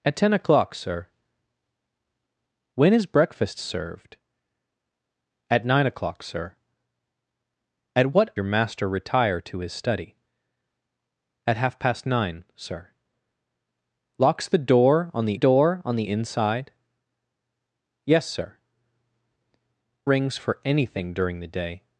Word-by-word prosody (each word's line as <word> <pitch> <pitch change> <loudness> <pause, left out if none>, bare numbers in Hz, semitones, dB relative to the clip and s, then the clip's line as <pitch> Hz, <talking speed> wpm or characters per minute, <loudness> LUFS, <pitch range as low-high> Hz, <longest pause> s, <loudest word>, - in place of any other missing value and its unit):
'At 145 +1 +1
ten 210 0 +3
o'clock, 155 -7 +3
sir.' 85 0 -7 1.7
'When 150 - +6
is 230 -3 +4
breakfast 155 0 +1
served?' - - -8 1.3
'At 120 0 +2
nine 135 +3 +4
o'clock, 125 - -5
sir.' - - -9 1.4
'At 130 +2 +3
what 210 +3 +4
your 100 -1 -3
master 105 -1 -1
retire 95 -1 0
to 95 - -11
his 90 - -8
study?' - - -4 1.3
'At 115 -2 +2
half 130 +1 -2
past 125 +2 -1
nine, 100 -10 -2
sir.' - - -12 1.3
'Locks - - +3
the - - +3
door 135 +6 +5
on 115 -1 -2
the 105 -2 -2
door 140 - +4
on 120 -1 -2
the 110 -3 -3
inside?' 110 +3 -2 1.3
'Yes, - - +3
sir.' - - -8 1.5
'Rings 135 -3 +1
for - - -4
anything 120 -11 -1
during 90 -1 -3
the 85 0 -14
day?' 90 +1 -7
120 Hz, 115 wpm, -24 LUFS, 100-140 Hz, 1.7 s, When